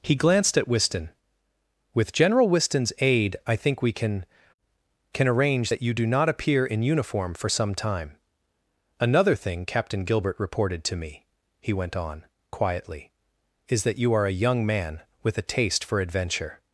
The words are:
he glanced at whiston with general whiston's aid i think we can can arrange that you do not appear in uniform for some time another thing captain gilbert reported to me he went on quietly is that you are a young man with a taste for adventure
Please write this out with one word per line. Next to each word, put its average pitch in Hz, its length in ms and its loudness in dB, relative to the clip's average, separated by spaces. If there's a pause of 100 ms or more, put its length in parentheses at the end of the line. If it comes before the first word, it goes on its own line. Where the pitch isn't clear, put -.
he 151 120 2
glanced 175 420 2
at 131 100 2
whiston 101 420 0 (840)
with 113 180 0
general 214 380 4
whiston's 147 500 0
aid 117 360 2 (100)
i 117 100 2
think 139 260 -2
we 120 120 0
can 104 320 -4 (880)
can 135 140 2
arrange 127 460 2
that 120 160 -2
you 117 100 0
do 117 100 0
not 131 240 2
appear 139 380 0
in 110 160 -2
uniform 117 500 -2
for - 160 -6
some 104 280 -2
time 87 420 -6 (840)
another 147 360 4
thing 90 320 -4
captain 107 360 -2
gilbert 98 360 0
reported 92 440 -2
to - 140 -4
me 80 300 -10 (340)
he 107 140 -2
went 92 200 -4
on 80 300 -6 (260)
quietly 87 600 -4 (580)
is 113 140 0
that 117 160 0
you 120 160 2
are 104 100 2
a 95 160 -2
young 120 240 2
man 90 380 -2 (200)
with 113 140 -2
a 104 60 -2
taste - 420 -2
for 104 160 -2
adventure 87 580 -4 (160)